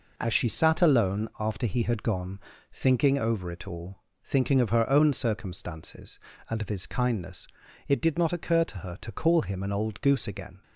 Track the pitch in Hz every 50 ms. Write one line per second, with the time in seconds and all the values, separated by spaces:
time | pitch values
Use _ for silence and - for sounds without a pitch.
0 | _ _ _ _ 117 117 - - - 113 - - 160 160 160 - 180 160 139 120
1 | 104 92 98 101 110 - _ - 107 110 110 - - 104 - 120 104 - 117 107
2 | - 120 101 90 90 92 98 98 - - - - _ _ - - - 135 131 120
3 | - 139 139 139 110 113 117 98 92 87 87 - - 95 87 85 85 92 98 _
4 | _ _ _ _ _ - - 135 123 - 135 131 123 95 113 117 113 - 135 147
5 | 156 151 139 - - 120 107 - - 95 87 - - 87 80 80 78 - - -
6 | 85 - - - - - - - - - 117 104 101 - 107 92 - - - 127
7 | 123 127 117 101 85 82 87 - - - _ _ - - - - _ - 143 117
8 | - 165 139 165 175 156 175 160 - - 170 165 165 - - 85 - 92 90 -
9 | - 110 - - - 160 170 165 107 87 98 92 98 98 101 101 110 110 101 -
10 | - 139 143 127 - 113 92 - 90 - 87 - _ _ _